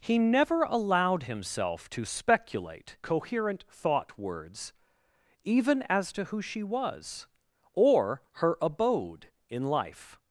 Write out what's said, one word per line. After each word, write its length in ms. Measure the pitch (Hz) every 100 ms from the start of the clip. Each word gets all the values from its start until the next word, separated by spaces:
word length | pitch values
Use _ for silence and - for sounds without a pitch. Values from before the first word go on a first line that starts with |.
He 160 | - 233
never 460 | 226 254 294 330
allowed 600 | 302 240 208 180 185 185
himself 640 | 123 110 92 - 92 85 -
to 160 | - 110
speculate 880 | - - 226 - 101 87 80 - -
coherent 640 | - 165 - 233 214 196 -
thought 480 | - 175 143 - -
words 560 | 98 85 78 98 - _ _ _ _ _ _ _
even 380 | - 240 254 277
as 280 | 240 190 185
to 140 | - 190
who 160 | 214
she 200 | 190 220
was, 640 | 202 240 247 78 - - - _ _ _ _
or 500 | - 262 247 98 135 _
her 240 | - 170 -
abode 680 | 160 151 233 214 87 82 - _ _
in 160 | 120
life. 560 | 135 147 92 - - - _